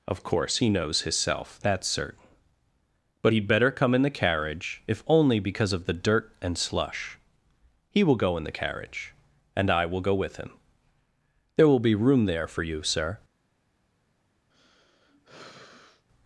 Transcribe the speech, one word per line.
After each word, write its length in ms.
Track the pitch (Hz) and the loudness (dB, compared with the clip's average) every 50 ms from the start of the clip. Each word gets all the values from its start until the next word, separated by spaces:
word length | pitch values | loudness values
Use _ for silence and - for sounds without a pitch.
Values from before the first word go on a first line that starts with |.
| _ | _
"Of 160 | - 98 - - | -6 -6 -6 -2
course 340 | - - 85 67 - - | -2 0 0 0 -2 0
he 100 | - 127 | 0 2
knows 340 | 107 101 92 80 76 78 - | 2 2 0 -2 -2 -4 -4
hisself, 580 | - 80 - - - - 73 65 62 - - - | -2 -2 -4 -2 -2 -2 -2 -4 -6 -14 -16 -4
that's 280 | - 101 98 92 - | -2 -2 -2 -2 -4
certain. 360 | - - - 73 69 - _ - _ _ _ _ _ _ _ _ _ _ _ _ _ _ _ _ _ _ _ | -6 -6 -6 -6 -8 -10 _ -20 _ _ _ _ _ _ _ _ _ _ _ _ _ _ _ _ _ _ _
But 120 | - 110 | 2 2
he'd 180 | 110 110 101 98 | 2 2 2 2
better 240 | 113 107 120 135 | 2 4 4 2
come 220 | 135 - 143 123 127 | 2 2 2 2 4
in 80 | 127 | 2
the 120 | 135 143 143 | 2 0 0
carriage, 680 | - 104 90 82 78 76 78 78 85 - - - - _ | 0 0 0 0 0 -4 -6 -8 -8 -10 -12 -14 -12 _
if 160 | - 110 - - - | -6 -6 -4 0 2
only 320 | 156 160 156 135 120 107 | 4 4 6 4 2 2
because 320 | 95 101 98 - 113 95 | 0 -4 -2 -2 -2 -2
of 140 | 101 87 87 | -2 -4 -2
the 60 | - | -4
dirt 440 | 87 87 - 107 107 113 - - _ _ | -4 -2 0 2 2 2 0 -4 _ _
and 160 | - 87 85 | -6 -6 -4
slush." 640 | - - - - 87 76 - - - - - - _ _ _ _ _ _ _ _ _ _ _ _ _ _ _ | -4 -6 -4 -2 -4 -4 -4 -8 -12 -12 -12 -16 _ _ _ _ _ _ _ _ _ _ _ _ _ _ _
"He 140 | _ 202 208 | _ 2 4
will 120 | 156 131 | 4 4
go 200 | 101 107 92 87 | 2 2 0 0
in 80 | 82 78 | -2 -4
the 80 | - | -8
carriage; 600 | - - - 71 69 - - - - - - - _ _ _ _ _ _ _ _ _ | -8 -6 -6 -6 -6 -8 -12 -12 -14 -16 -16 -16 _ _ _ _ _ _ _ _ _
and 120 | 98 98 98 | -2 0 2
I 180 | 90 85 85 | 2 2 0
will 140 | 85 90 95 | -2 -2 -2
go 140 | 92 98 98 | 0 0 0
with 220 | 95 90 76 - | 0 -2 -4 -6
him. 160 | - - - - _ _ _ _ _ _ _ _ _ _ _ _ _ _ _ _ _ _ _ _ | -12 -14 -14 -16 _ _ _ _ _ _ _ _ _ _ _ _ _ _ _ _ _ _ _ _
There 100 | - 160 | 4 6
will 140 | 151 139 123 | 6 6 4
be 160 | 113 117 107 | 4 2 2
room 300 | 98 113 131 143 127 107 | 4 4 4 4 4 4
there 200 | 95 85 82 80 | 2 0 -2 -4
for 160 | - - - | -6 -6 -6
you, 220 | 85 80 80 78 78 | -4 -4 -4 -4 -4
sir." 340 | - - 85 78 80 104 - _ _ _ _ _ _ _ _ _ _ _ _ _ _ _ _ _ _ _ _ _ _ _ _ _ _ _ _ _ _ _ _ _ _ _ _ _ _ 285 294 _ _ - - - - - - - - - - - _ _ _ _ _ _ _ _ | -4 -2 -2 -2 -4 -6 -8 _ _ _ _ _ _ _ _ _ _ _ _ _ _ _ _ _ _ _ _ _ _ _ _ _ _ _ _ _ _ _ _ _ _ _ _ _ _ _ _ _ _ -20 -20 -20 -20 -20 -20 -20 -20 -20 -20 -20 _ _ _ _ _ _ _ _